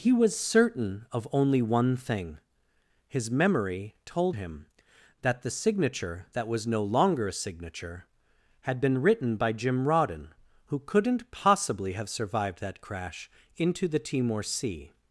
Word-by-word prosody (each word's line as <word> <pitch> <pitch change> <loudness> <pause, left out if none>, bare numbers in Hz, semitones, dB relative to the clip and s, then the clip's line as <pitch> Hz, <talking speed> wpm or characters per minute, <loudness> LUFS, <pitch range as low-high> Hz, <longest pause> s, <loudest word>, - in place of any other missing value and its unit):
He 240 - +5
was 230 -4 +5
certain 135 - +2
of 120 -3 -4
only 140 -2 +4
one 120 +2 +3
thing. 100 -11 -5 0.7
His 125 -4 -3
memory 110 - +1
told 175 -2 -1
him 80 -7 -10 0.6
that 125 -1 +1
the 125 - -4
signature 120 - -1
that 120 -2 -3
was 115 0 -3
no 110 -2 0
longer 120 - +3
a 95 - -5
signature 85 -1 -8 0.6
had 130 -1 -3
been 130 -1 +2
written 140 - +3
by 115 +1 +1
Jim 130 +4 0
Rawdon, 150 - +1 0.3
who 145 - -3
couldn't 235 - +1
possibly 195 - +2
have 105 +1 -7
survived 100 -4 -3
that 95 -2 -8
crash 90 -5 -9 0.3
into 175 +2 0
the 155 -3 0
Timor 125 -8 -2
Sea.... - - -4
120 Hz, 145 wpm, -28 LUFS, 100-155 Hz, 0.7 s, He